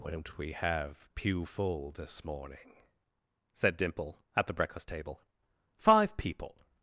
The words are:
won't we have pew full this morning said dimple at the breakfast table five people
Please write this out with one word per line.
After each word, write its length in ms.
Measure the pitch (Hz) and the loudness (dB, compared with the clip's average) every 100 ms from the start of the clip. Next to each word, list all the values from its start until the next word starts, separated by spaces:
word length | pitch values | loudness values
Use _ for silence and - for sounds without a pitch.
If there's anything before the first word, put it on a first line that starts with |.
won't 340 | 78 80 80 - | -4 -6 -8 -8
we 160 | 73 | -8
have 600 | 78 87 80 73 71 - | -2 0 0 -2 -8 -12
pew 320 | - 101 92 | -4 0 0
full 480 | 82 - 98 80 71 | -2 -2 0 0 -6
this 320 | - 76 - | -10 -8 -8
morning 540 | 80 73 69 67 - - _ _ _ _ _ _ _ | -6 -8 -8 -14 -20 -20 _ _ _ _ _ _ _
said 240 | - 104 82 | 2 2 4
dimple 460 | 87 - 76 - _ - | 0 0 -6 -8 _ 0
at 100 | 98 | 0
the 60 | |
breakfast 340 | 85 80 - - | 0 -2 -2 -8
table 340 | 80 78 73 _ _ _ _ _ _ | -8 -8 -12 _ _ _ _ _ _
five 400 | - 220 208 - | 8 8 6 0
people 400 | 95 - - - _ _ | -4 -4 -10 -14 _ _